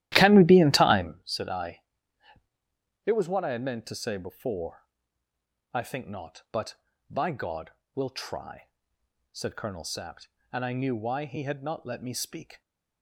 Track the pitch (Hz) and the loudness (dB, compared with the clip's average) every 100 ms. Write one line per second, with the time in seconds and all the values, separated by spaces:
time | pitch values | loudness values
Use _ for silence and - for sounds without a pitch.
0 | _ - 196 208 170 185 151 - 147 104 | _ 6 10 10 10 10 8 6 4 4
1 | 87 87 - - 95 92 87 82 _ _ | 0 -12 -12 -10 -6 -6 -8 -12 _ _
2 | _ _ - - _ _ _ _ _ _ | _ _ -20 -20 _ _ _ _ _ _
3 | - 226 170 190 170 120 131 117 - 113 | -2 0 0 -2 -2 -4 -4 -6 -8 -8
4 | - 98 90 - 135 95 82 - _ _ | -6 -6 -8 -8 -6 -4 -6 -12 _ _
5 | _ _ _ _ _ _ _ 127 - 135 | _ _ _ _ _ _ _ -8 -8 -12
6 | 110 98 82 - _ 110 107 - _ _ | -10 -12 -14 -20 _ -8 -8 -16 _ _
7 | _ 131 175 131 92 80 80 _ _ - | _ -4 -4 -4 -8 -8 -12 _ _ -6
8 | 135 - - 73 - - _ _ _ _ | -6 -8 -10 -10 -10 -18 _ _ _ _
9 | _ _ _ - 107 - 110 90 76 - | _ _ _ -10 -10 -8 -10 -8 -10 -10
10 | 85 - - _ _ 123 123 127 135 117 | -12 -16 -20 _ _ -8 -6 -4 -4 -4
11 | 110 135 151 156 139 143 143 160 - 117 | -4 -6 -8 -8 -8 -8 -8 -10 -10 -10
12 | 123 120 - 170 147 - _ _ _ _ | -8 -10 -10 -14 -18 -20 _ _ _ _